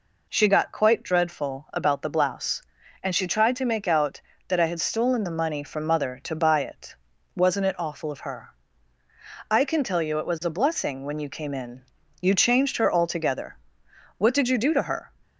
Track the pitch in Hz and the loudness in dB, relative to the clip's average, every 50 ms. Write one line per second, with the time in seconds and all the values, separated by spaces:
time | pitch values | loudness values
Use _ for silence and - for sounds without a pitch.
0 | _ _ _ _ _ _ - - 214 202 190 175 - - - - 214 214 226 220 | _ _ _ _ _ _ 0 2 4 4 4 4 2 0 -2 2 4 4 4 2
1 | - - 185 175 175 175 - - 147 139 135 135 147 - - 175 156 151 143 139 | 0 0 2 2 2 0 -2 -6 -6 -6 -6 -8 -12 -6 -6 0 0 0 0 0
2 | - 156 147 160 147 139 - - - - - - _ _ _ _ - - - _ | -4 -2 0 2 0 0 -2 -6 -8 -8 -8 -8 _ _ _ _ -20 -20 -20 _
3 | - 196 175 - 196 180 - 214 220 240 254 - 262 240 226 214 - 185 165 156 | -6 -4 -2 -2 -4 -2 0 2 2 2 2 0 -2 -2 -2 -2 0 2 2 2
4 | 151 143 - - _ _ _ _ _ _ 180 175 170 160 175 165 - - - 226 | 2 0 -4 -10 _ _ _ _ _ _ 2 2 2 0 0 -4 -6 -4 -2 0
5 | 233 254 254 233 202 180 165 160 165 160 151 147 143 - - 156 156 156 165 156 | 0 2 0 0 -2 -2 -2 -2 -2 -2 -2 -4 -8 -6 -8 -6 0 0 2 2
6 | 143 127 127 135 _ - 160 160 165 160 156 151 135 - - _ - - - _ | 0 -4 -6 -8 _ -8 -2 2 4 4 4 2 0 -4 -8 _ -20 -20 -20 _
7 | _ _ _ _ _ _ _ 180 180 185 170 202 196 190 - - 175 156 147 - | _ _ _ _ _ _ _ 2 2 2 2 2 -2 -2 -2 -2 -6 -6 -6 -6
8 | - 151 147 - - 143 127 120 117 - _ _ _ _ _ _ _ _ _ _ | -8 -8 -8 -6 -8 -8 -8 -8 -12 -20 _ _ _ _ _ _ _ _ _ _
9 | _ _ _ _ - - - - - _ 220 233 294 - 320 320 269 - 190 170 | _ _ _ _ -20 -20 -18 -18 -2 _ 4 4 4 4 2 0 0 2 0 0
10 | 160 151 151 156 - - 170 156 - 170 151 165 233 311 330 - - 151 135 135 | 0 2 0 -2 0 -2 -4 -2 -2 -4 0 2 2 2 2 0 -4 -4 -4 -4
11 | 135 143 147 151 147 143 - - 156 143 139 135 123 120 120 131 _ _ _ _ | -6 -6 -4 -4 -6 -6 -6 -6 -6 -4 -4 -4 -6 -8 -10 -16 _ _ _ _
12 | _ _ _ _ - 180 202 - - 240 240 254 277 262 - - 226 - - 170 | _ _ _ _ 0 0 2 2 2 2 4 2 2 0 0 0 0 2 2 2
13 | 175 165 - 170 156 143 131 127 - - - - _ - _ _ _ _ - - | 0 0 -2 -2 -2 -2 -2 -2 -6 -12 -14 -20 _ -20 _ _ _ _ -20 -20
14 | - - _ _ 190 233 254 285 262 240 254 226 214 294 320 277 131 - 135 - | -20 -20 _ _ 0 2 2 2 2 2 0 2 2 2 2 2 0 0 -4 -6
15 | - - _ _ _ _ _ | -6 -14 _ _ _ _ _